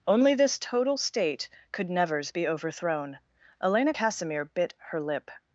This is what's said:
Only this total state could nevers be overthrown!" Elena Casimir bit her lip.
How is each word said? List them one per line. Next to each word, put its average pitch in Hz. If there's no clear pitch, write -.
Only 254
this 269
total 254
state 170
could 185
nevers 165
be 170
overthrown!" 156
Elena 240
Casimir 170
bit 170
her -
lip. 147